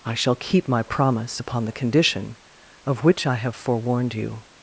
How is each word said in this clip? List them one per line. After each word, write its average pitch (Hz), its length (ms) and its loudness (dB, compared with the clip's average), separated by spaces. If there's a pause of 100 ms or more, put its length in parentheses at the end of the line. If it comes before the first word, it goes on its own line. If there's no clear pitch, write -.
"I 117 100 -4
shall 123 220 2
keep - 320 0
my 120 160 2
promise 123 560 0
upon 120 260 -4
the 110 80 -4
condition, 117 680 0 (480)
of 123 180 -2
which 165 220 4
I 131 80 2
have 117 220 -4
forewarned 123 600 0
you." 110 280 -6 (200)